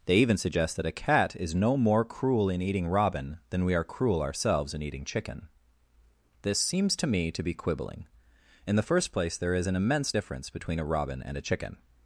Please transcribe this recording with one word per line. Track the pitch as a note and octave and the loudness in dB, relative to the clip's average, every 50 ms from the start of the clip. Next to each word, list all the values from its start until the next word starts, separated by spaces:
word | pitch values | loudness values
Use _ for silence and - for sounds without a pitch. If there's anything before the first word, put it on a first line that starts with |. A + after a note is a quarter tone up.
| _ | _
They | - F2+ | 4 6
even | G#2 C3+ A#2 G#2+ | 6 6 6 4
suggest | F2+ - F2+ - E2+ D#2+ D#2+ - | 2 2 0 2 2 0 0 0
that | - E2+ | -4 -4
a | D#2+ | -4
cat | - - - - D3+ C3+ G2 F#2 - | -4 -4 0 2 2 2 2 0 -2
is | - F#2 D#2+ D#2+ | -6 -6 -2 0
no | F2+ G2+ A#2+ C3+ | 2 2 2 2
more | C#3 A#2 G#2+ G#2+ A2 A#2 | 2 4 4 4 2 2
cruel | - - - - C3 C3 A2+ G2+ F#2+ | -2 -4 -2 0 2 2 2 2 2
in | F#2 F2+ | 0 0
eating | F#2 G2 G2 G2 F2 | -2 -2 -2 -2 0
robin | E2 F2+ G2+ G#2 F#2+ - C#2 C2+ C#2 E2 - _ _ | 0 2 2 2 2 0 -2 -8 -8 -10 -14 _ _
than | - F#2 F2+ | -2 0 2
we | F#2 F2+ | 2 2
are | E2+ E2 | 2 0
cruel | - - - C3 A#2+ F#2+ D#2+ | -2 -2 0 2 2 2 2
ourselves | C#2+ C#2 C#2 - - A#2 F2 D2+ D2 C#2+ D2+ | 0 -2 -4 -2 0 2 2 2 0 -2 -6
in | D2+ | -6
eating | D2+ D2 C#2+ C#2 C#2 | -6 -6 -6 -8 -10
chicken. | - - A2 - - - - - - _ _ _ _ _ _ _ _ _ - - _ _ _ _ _ _ _ | -6 -6 -6 -6 -6 -10 -10 -14 -18 _ _ _ _ _ _ _ _ _ -20 -20 _ _ _ _ _ _ _
This | - G2+ G2+ - | -2 -2 0 0
seems | - - - F#3 G3+ G3 - | 0 0 0 0 2 0 0
to | - - | 0 0
me | D3+ G#2+ F2+ E2 E2 | 0 2 2 0 0
to | - - D#2+ | -2 -2 -4
be | F2 E2 | -4 -4
quibbling. | - - - D#2+ C#2 C2+ - - - E2 - _ - _ _ _ _ _ _ - _ - | -2 -2 -2 -2 -2 -4 -8 -10 -12 -16 -18 _ -20 _ _ _ _ _ _ -20 _ -2
In | - - | 2 2
the | G#2+ - | 2 4
first | - E3+ F3+ F3 - | 4 2 2 2 0
place, | - G#2 F2 E2+ - | -2 -2 -2 -2 -2
there | - F2+ F2 F2+ | -2 0 0 2
is | F2+ F2 | 2 0
an | F#2+ F#2 | 0 0
immense | F#2 F#2+ A#2 C#3+ D3+ C#3 - | 2 2 2 2 0 -2 -2
difference | - G#2+ - - C2+ C2 C2 - | -2 -4 -4 -4 -10 -10 -10 -12
between | - - - - E2 D#2+ | -12 -10 -6 -4 -4 -4
a | D#2 | -2
robin | D2 D#2+ D#2 C#2+ C2+ C2 C2 | 0 0 0 0 -2 -6 -8
and | - - C#2 | -8 -8 -8
a | C#2+ - | -8 -2
chicken. | - F#2 - - - - - _ _ _ _ _ | -2 -4 -2 -4 -12 -12 -16 _ _ _ _ _